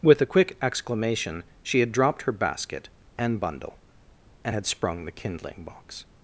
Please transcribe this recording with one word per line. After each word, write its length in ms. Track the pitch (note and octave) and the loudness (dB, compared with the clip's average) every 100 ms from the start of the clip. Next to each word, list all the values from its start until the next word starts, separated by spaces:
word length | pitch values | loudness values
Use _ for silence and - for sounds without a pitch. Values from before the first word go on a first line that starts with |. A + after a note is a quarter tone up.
With 160 | D#3+ C#3+ | 8 8
a 60 | |
quick 320 | C#3 F#3 F#3 - | 6 4 4 0
exclamation, 800 | B2+ - - A#2 A2+ A2+ - E2 - - | -4 -4 -4 -2 0 -2 -4 -8 -10 -14
she 180 | - C3+ | 0 2
had 120 | A#2 | 2
dropped 320 | A2+ C3 - | 2 2 2
her 80 | - | -6
basket 580 | G#2 F2+ D2 - C#2 - - - - | -2 -2 -2 -8 -10 -12 -20 -18 -4
and 200 | A#2+ A2 | -2 -2
bundle, 380 | F2+ C#2 - - - - - - - - | -4 -6 -14 -16 -20 -20 -20 -20 -20 -10
and 120 | - | -6
had 120 | G#2 F#2+ | -4 -4
sprung 380 | - F#2 E2+ | -4 -4 -4
the 80 | D#2+ | -10
kindling 520 | - G#2+ E2+ D2 - E2 | -8 -8 -8 -10 -14 -16
box. 400 | - - - - - | -18 -18 -20 -20 -20